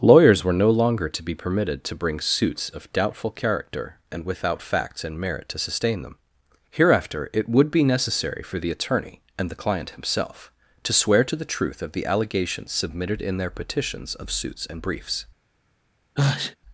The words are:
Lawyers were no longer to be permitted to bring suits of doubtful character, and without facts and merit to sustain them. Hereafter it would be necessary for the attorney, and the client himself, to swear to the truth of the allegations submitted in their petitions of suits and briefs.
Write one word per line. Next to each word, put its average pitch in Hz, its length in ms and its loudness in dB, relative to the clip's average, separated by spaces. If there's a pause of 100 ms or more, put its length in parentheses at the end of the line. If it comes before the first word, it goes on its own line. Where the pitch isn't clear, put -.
Lawyers 117 400 10
were 90 100 2
no 98 180 6
longer 113 360 2
to - 140 -8
be 82 140 -6
permitted 80 480 -2
to - 100 -8
bring 80 260 -4
suits - 500 -2
of - 220 -14
doubtful - 380 -2
character, - 680 -4 (140)
and 82 140 -8
without 87 340 -2
facts - 440 -4
and 80 160 -8
merit 90 280 -6
to - 120 -10
sustain 113 420 -2
them. - 140 -14 (560)
Hereafter 113 640 2
it 107 140 0
would 131 220 4
be 160 140 2
necessary 127 600 -2
for 85 200 -6
the 85 100 -2
attorney, - 520 -4 (140)
and 95 120 -4
the - 80 -8
client 92 340 -4
himself, - 600 -8 (320)
to - 80 -2
swear 107 320 6
to - 100 -4
the - 100 -8
truth - 380 -4
of 78 80 -8
the - 140 -4
allegations 101 680 -2
submitted 90 500 -4
in 92 180 -2
their 92 120 -4
petitions - 640 -6
of - 160 -12
suits - 360 -6
and 82 140 -10
briefs. - 440 -6 (1500)